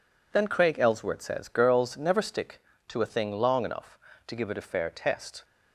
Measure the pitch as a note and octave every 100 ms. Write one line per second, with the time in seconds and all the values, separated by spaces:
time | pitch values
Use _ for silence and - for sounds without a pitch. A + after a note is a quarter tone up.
0 | _ _ _ G#2+ G#2+ - F3 D3+ A#2+ A2
1 | G2 D#2+ - - - - B2 B2 B2 -
2 | D#3 G3+ - - - - _ _ - B2
3 | G#2+ A#2 G#2 G2+ B2 C3 G2 - - -
4 | - - - A#2 G#2 G2+ - F#2 E2 -
5 | C#3+ - - - _ _ _